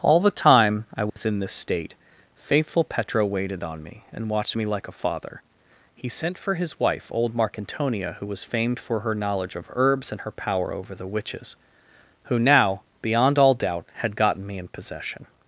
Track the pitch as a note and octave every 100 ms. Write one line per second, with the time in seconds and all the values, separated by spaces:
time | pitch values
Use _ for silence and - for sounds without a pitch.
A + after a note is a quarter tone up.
0 | - E3 G3+ - D#3 B2+ G#2+ G#2+ A2 -
1 | G#2+ - A2 G#2 F#2+ - - F2+ D#2+ -
2 | _ - _ _ - D3 D3+ F3 D#3+ -
3 | - A#2 G#2 G2 F#2+ F#2 E2 D#2+ D#2 -
4 | _ - A2 G#2+ G#2+ A2+ G#2+ G2+ - -
5 | F2+ E2 - - _ _ _ _ _ _
6 | B2 - E3 F#3+ - F3 E3+ - A#2 D#2
7 | - A2+ A#2 A#2+ A2 - G#2 - C#3 G#2+
8 | F2 - G2+ G2+ - A#2 A#2 A#2+ - A2+
9 | A2 G#2+ G#2 G2 F#2 F2 F#2+ - C3 C#3
10 | - G2+ A2 - - F#2+ F2+ F#2 F#2+ F#2+
11 | F#2+ G#2 - - A#2+ - _ _ _ -
12 | _ _ - A#2+ B2 C#3 G#2 F#2+ _ _
13 | A2 A2+ B2+ C#3+ C3+ B2+ G2 F2 - -
14 | A2 G2+ G#2+ F2+ G2+ G2 F2+ - - D2+
15 | - - - _